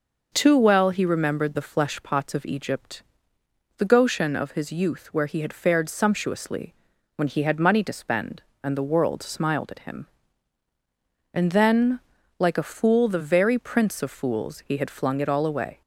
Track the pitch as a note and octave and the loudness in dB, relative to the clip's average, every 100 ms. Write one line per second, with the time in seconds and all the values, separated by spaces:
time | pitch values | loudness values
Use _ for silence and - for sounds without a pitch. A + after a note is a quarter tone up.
0 | _ _ _ - C#4+ C#4+ A3 G3 F#3+ F#3 | _ _ _ 2 4 6 6 4 2 0
1 | F3+ E3 D3+ D3 D3+ D3 - - D3 - | 0 0 0 0 -2 -4 -4 -2 -2 -4
2 | - C#3+ - D3 - C#3 - C3+ _ - | -4 -4 -2 -8 -6 -8 -4 -6 _ -20
3 | _ _ _ _ _ _ _ _ G3+ A#3+ | _ _ _ _ _ _ _ _ 4 6
4 | B3+ - D#3 C#3 C#3+ - D3+ E3 F#3 - | 4 0 -2 -2 -4 -6 -6 -2 -2 -4
5 | - D#3 D3 E3 D3+ - F#3 E3+ D#3+ - | -6 -4 -4 -4 -8 -2 2 2 0 0
6 | G#3+ G3+ - - - - - _ _ _ | 0 0 -4 -8 -8 -10 -10 _ _ _
7 | _ - D3 D#3 D3 D3+ E3+ G#3+ F#3+ - | _ -6 -4 0 -2 2 4 2 -2 -8
8 | - A2+ - - _ _ C#3 C#3 C#3 E3 | -4 -4 -4 -14 _ _ -6 -4 0 0
9 | C3+ - - - D#3+ D3+ - - - - | 0 -2 -12 -6 -2 -2 -4 -14 -14 -14
10 | - _ _ _ _ _ _ _ _ _ | -16 _ _ _ _ _ _ _ _ _
11 | _ _ _ - F3 F#3+ A3 A3+ A#3+ B3 | _ _ _ -2 2 4 4 4 2 -2
12 | _ _ _ _ F3 E3 - - A3+ A#3 | _ _ _ _ 0 0 -6 0 2 4
13 | A#3 F3+ D3 F3 G3+ B3 - A#3+ G#3+ - | 2 0 2 2 4 0 0 0 0 -2
14 | C3+ - C3 A2 - D#3 _ C#3+ C#3+ - | -8 -4 -4 -2 -4 -12 _ -6 -6 -4
15 | C3+ C#3 C#3+ C#3+ D#3 C#3+ F#2 - | -2 -2 -2 0 -2 -4 -6 -10